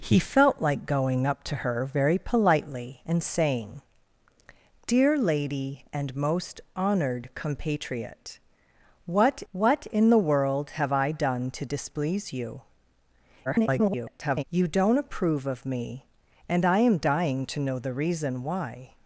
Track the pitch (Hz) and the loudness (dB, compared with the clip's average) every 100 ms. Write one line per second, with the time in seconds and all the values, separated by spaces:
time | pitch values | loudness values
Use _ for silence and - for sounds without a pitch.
0 | - 208 - 262 277 - 147 143 - 143 | 4 2 4 4 4 4 -2 -2 -2 0
1 | 131 127 135 139 - 139 127 120 135 139 | 0 0 0 -2 -6 -4 -4 -2 -2 0
2 | 139 185 - 240 202 156 - 131 123 135 | 2 0 0 2 4 4 0 -10 -10 -12
3 | - 170 - - 156 127 104 143 _ _ | -2 -2 0 0 0 0 -4 -14 _ _
4 | _ _ _ _ - _ _ _ - 247 | _ _ _ _ -20 _ _ _ 0 4
5 | 277 302 202 151 143 139 135 139 - 147 | 4 4 2 0 -2 -4 -6 -8 -10 -6
6 | 143 131 147 175 - - - - 190 196 | -6 -2 -2 -2 -4 -16 -14 -4 0 0
7 | 139 123 120 - 151 143 156 147 - 123 | 0 -4 -8 -8 -6 -4 -4 -4 -6 -8
8 | 107 - - - _ _ _ _ _ _ | -8 -14 -20 -20 _ _ _ _ _ _
9 | - 185 240 - - 185 220 302 - 214 | -2 2 2 2 -12 0 2 2 0 4
10 | 220 233 160 143 139 139 147 - 139 139 | 6 6 4 2 2 0 -4 -4 0 2
11 | 139 156 143 127 127 - 131 143 - - | 0 0 0 0 -4 -6 -6 -6 -6 -4
12 | 147 196 - 131 117 127 _ _ _ _ | -2 -2 -6 -8 -8 -10 _ _ _ _
13 | _ _ _ _ - - 220 135 208 131 | _ _ _ _ -2 0 2 2 2 0
14 | 117 - 156 170 277 175 180 190 196 254 | -6 -6 -2 -2 0 0 2 2 4 2
15 | 285 - 175 151 135 127 135 123 120 127 | 0 -2 0 0 -2 -6 -4 -4 -6 -10
16 | _ _ _ _ - 175 175 190 240 180 | _ _ _ _ -2 0 2 4 4 4
17 | 156 147 170 131 131 147 135 131 127 127 | 2 2 0 -2 -4 -4 -2 -2 -4 -2
18 | 160 165 147 127 131 185 131 120 127 _ | -2 -2 -4 -4 -4 -4 -6 -10 -18 _